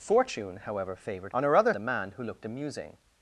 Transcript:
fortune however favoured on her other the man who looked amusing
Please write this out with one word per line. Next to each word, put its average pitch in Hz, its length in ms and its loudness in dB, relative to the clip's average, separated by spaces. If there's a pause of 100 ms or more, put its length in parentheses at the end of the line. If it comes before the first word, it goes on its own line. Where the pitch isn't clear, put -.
fortune 110 560 2
however 98 380 -4
favoured 95 380 -8
on 127 100 2
her 147 100 4
other 220 220 6
the 101 40 -6
man 104 320 -4
who 127 120 -10
looked 107 220 -8
amusing 117 500 -8 (260)